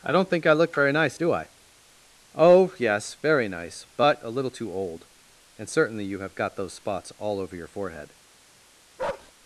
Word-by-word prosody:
"I -, -, -3 dB
don't 185 Hz, +2 st, +3 dB
think 175 Hz, -3 st, -1 dB
I 155 Hz, -, +8 dB
look 165 Hz, +1 st, +2 dB
very 140 Hz, -1 st, +4 dB
nice, 150 Hz, -3 st, +1 dB
do 165 Hz, +1 st, 0 dB
I?" -, -, -3 dB, 0.8 s
"Oh 180 Hz, +3 st, +8 dB
yes, 105 Hz, -3 st, -1 dB
very 150 Hz, -6 st, +2 dB
nice, 85 Hz, -4 st, -11 dB
but 150 Hz, 0 st, +4 dB
a 115 Hz, -, -9 dB
little 130 Hz, +1 st, -4 dB
too 115 Hz, -, -10 dB
old; 95 Hz, -4 st, -8 dB, 0.5 s
and -, -, -13 dB
certainly 110 Hz, -10 st, -1 dB
you 100 Hz, 0 st, -8 dB
have 95 Hz, -2 st, -11 dB
got -, -, -4 dB
those -, -, -8 dB
spots -, -, -8 dB
all 105 Hz, -2 st, -5 dB
over 95 Hz, -1 st, -9 dB
your 85 Hz, -3 st, -13 dB
forehead. 80 Hz, -4 st, -11 dB
115 Hz, 185 wpm, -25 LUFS, 95-160 Hz, 0.8 s, I